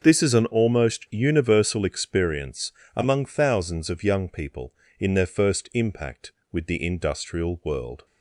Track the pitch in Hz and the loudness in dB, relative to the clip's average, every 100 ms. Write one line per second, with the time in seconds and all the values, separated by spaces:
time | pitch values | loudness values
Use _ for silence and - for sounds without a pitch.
0 | 160 160 151 120 113 113 117 120 117 - | 6 4 4 2 2 2 4 4 2 0
1 | - 107 131 151 120 107 104 110 98 - | -10 -2 2 2 4 4 4 0 -2 -4
2 | - 98 87 73 67 - - _ _ - | -2 0 0 -2 -8 -10 -12 _ _ -4
3 | 123 139 135 - 143 110 87 82 78 85 | 0 0 -2 0 2 2 -2 -6 -6 -4
4 | 101 98 92 - 71 - 62 _ _ _ | 0 0 -2 -8 -10 -10 -14 _ _ _
5 | 98 95 92 - 101 98 - 120 113 - | 0 2 0 2 0 0 -4 -4 -4 -4
6 | 71 - - _ _ 87 80 85 85 90 | -12 -12 -20 _ _ -6 -4 -4 -4 -2
7 | 80 - - 85 85 87 78 69 60 62 | -4 -4 -8 -4 -4 -4 -6 -6 -8 -14
8 | _ _ | _ _